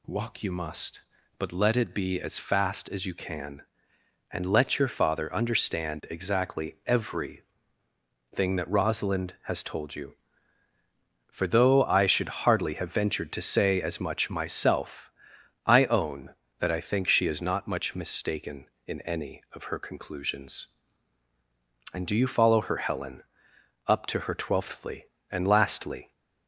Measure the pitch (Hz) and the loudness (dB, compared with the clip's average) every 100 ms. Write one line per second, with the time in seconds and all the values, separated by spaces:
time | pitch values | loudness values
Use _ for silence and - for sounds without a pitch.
0 | - 95 110 - 98 90 82 - - - | -6 -6 -6 -6 -4 -4 -6 -6 -8 -10
1 | _ _ _ _ 90 90 104 113 107 104 | _ _ _ _ -6 2 2 2 0 -2
2 | 92 90 80 - - 98 95 - - 98 | -2 -2 -4 -6 0 2 2 0 -4 -4
3 | 92 82 - 78 71 69 - _ _ _ | -4 -8 -8 -8 -8 -12 -18 _ _ _
4 | _ _ _ 92 92 107 135 - 135 - | _ _ _ -4 2 4 4 0 0 2
5 | 85 78 78 92 117 117 - 85 80 76 | 2 2 -2 -2 0 0 0 -2 -2 -4
6 | - 85 92 95 92 - 78 - - 120 | -8 -8 -2 -2 -2 -4 -6 -6 0 0
7 | 107 87 71 67 _ _ _ _ _ _ | 0 -4 -6 -10 _ _ _ _ _ _
8 | _ _ _ - 95 95 85 101 101 110 | _ _ _ -2 0 0 2 2 2 0
9 | 101 95 92 - - 90 - 82 76 76 | 0 0 -2 -8 -4 -4 -2 -6 -6 -8
10 | 69 - _ _ _ _ _ _ _ _ | -10 -14 _ _ _ _ _ _ _ _
11 | _ _ _ - 92 113 127 135 - 95 | _ _ _ -4 2 6 6 6 4 4
12 | 98 - 87 - - 107 85 78 90 - | 4 2 -2 0 4 4 2 -2 -2 0
13 | 104 - 80 - - - 98 95 80 - | 0 0 -4 0 2 4 4 2 0 -2
14 | 87 78 - 85 82 - 135 78 65 - | -4 -2 -2 -2 0 2 4 2 -2 -14
15 | - _ - - _ _ - 123 135 110 | -20 _ -20 -20 _ _ 6 6 6 2
16 | 80 69 67 - _ _ 87 82 - 101 | 2 -4 -12 -20 _ _ -2 -2 0 -2
17 | 90 - 85 76 87 98 - 90 - 92 | 2 2 2 0 -2 -2 -2 -4 -4 -4
18 | 87 - - 78 - 71 - _ - 76 | 2 2 2 -4 -6 -10 -14 _ -8 -8
19 | - 85 71 69 _ - - 80 - - | -4 -4 -4 -10 _ -14 -8 -8 -8 -12
20 | - 73 69 69 67 - - _ _ _ | -10 -6 -6 -8 -6 -6 -6 _ _ _
21 | _ _ _ _ _ _ _ _ - 85 | _ _ _ _ _ _ _ _ -10 -6
22 | 90 107 127 - 113 113 - 78 - 67 | -2 0 2 4 6 6 2 -4 -2 -4
23 | 69 64 - _ _ _ _ _ - 107 | -6 -12 -20 _ _ _ _ _ 0 0
24 | - 101 - 90 - 95 - - - 65 | 0 -4 -4 -6 0 -2 -2 -10 -10 -10
25 | - _ _ 95 92 104 104 - - 65 | -14 _ _ -2 4 6 4 0 -4 -10
26 | - _ _ _ | -12 _ _ _